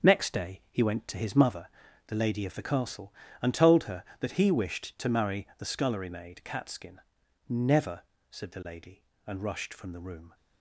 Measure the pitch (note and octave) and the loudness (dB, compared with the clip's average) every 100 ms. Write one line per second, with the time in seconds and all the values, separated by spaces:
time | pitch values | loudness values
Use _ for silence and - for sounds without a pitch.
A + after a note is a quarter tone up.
0 | - G3 - G#2+ F2+ F#2+ _ - A2 A2 | 8 6 2 -6 -8 -12 _ 0 2 2
1 | - F2+ G#2+ C3+ C3 F2+ E2+ - - _ | -4 -6 0 4 4 2 -16 -20 -20 _
2 | - A2 A2+ G#2 G2 - - C3+ A#2+ - | -8 -2 0 -2 -6 -8 -2 -2 -2 -10
3 | G2 - - - B2 - E3 E3 - F2+ | -16 -20 -20 -2 -2 6 8 8 4 -10
4 | - - C3 - G3+ D3 F#2 - - - | -12 -8 -4 2 4 4 0 -6 -10 -6
5 | B2+ A#2 G#2 G2 - - - - C3+ G#2 | 0 0 0 -4 -8 -12 -10 -2 -2 -2
6 | F#2 F2 F2 F2 - C3 - - F2+ F2+ | -6 -10 -14 -16 -10 -10 -10 -14 -14 -18
7 | _ _ _ _ - A#2+ B2 D3+ A#2+ F2 | _ _ _ _ -6 -2 4 4 2 -12
8 | _ _ _ - F#2 F#2+ F2 E2+ F2+ F#2 | _ _ _ -14 -12 -10 -12 -12 -16 -20
9 | _ _ - G2 G#2 F#2+ - - F#2+ F2 | _ _ -10 -6 -6 -6 -10 -12 -12 -10
10 | F2+ E2+ E2+ _ _ _ | -10 -12 -16 _ _ _